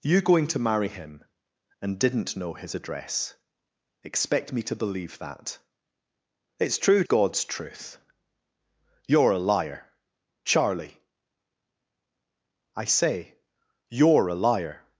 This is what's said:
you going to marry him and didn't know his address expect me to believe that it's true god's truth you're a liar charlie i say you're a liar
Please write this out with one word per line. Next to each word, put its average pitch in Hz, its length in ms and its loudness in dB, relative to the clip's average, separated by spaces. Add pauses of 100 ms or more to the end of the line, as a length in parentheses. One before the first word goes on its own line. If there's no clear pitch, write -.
you 175 200 4
going 170 260 4
to 139 120 -2
marry 110 280 0
him 78 360 -12 (580)
and 98 180 -4
didn't 123 360 0
know 87 180 -6
his 90 220 -12
address - 600 -8 (680)
expect - 480 -4
me 123 120 -2
to - 120 -4
believe 95 440 -6
that - 400 -12 (1000)
it's 156 180 -2
true 196 260 4
god's 104 420 2
truth - 540 -12 (1080)
you're 135 240 6
a 92 80 0
liar 90 500 0 (540)
charlie 95 560 0 (1800)
i 110 80 -6
say 107 540 -2 (500)
you're 131 400 4
a 87 80 -2
liar 92 500 -2 (140)